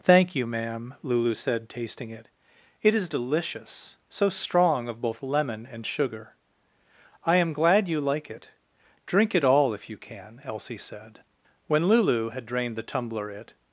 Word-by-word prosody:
"Thank 180 0 +7
you, 125 -4 -1
ma'am," 115 +2 -5
Lulu 120 -3 +1
said, 115 0 -2
tasting 120 0 -6
it; 115 0 -14 0.5
"it 215 +1 +6
is 205 -5 +1
delicious, 150 +1 -4
so 200 -1 +1
strong 170 -9 +2
of 115 -1 -7
both 115 -2 -3
lemon 135 -5 -2
and 115 -3 -11
sugar." 110 -7 -3 0.9
"I 165 - +5
am 175 -2 +4
glad 170 +6 +4
you 160 -2 0
like 145 +1 -2
it; - - -14 0.6
drink 210 +3 +3
it 175 - +4
all 135 -2 +5
if 105 - -10
you 110 - -9
can," 110 +2 -15
Elsie 110 -5 -7
said. - - -11 0.4
When 155 +4 +3
Lulu 155 - +4
had 125 +1 -9
drained 120 -1 -3
the 115 - -4
tumbler 115 -5 -4
it 105 +2 -13
125 Hz, 165 wpm, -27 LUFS, 115-160 Hz, 0.9 s, Thank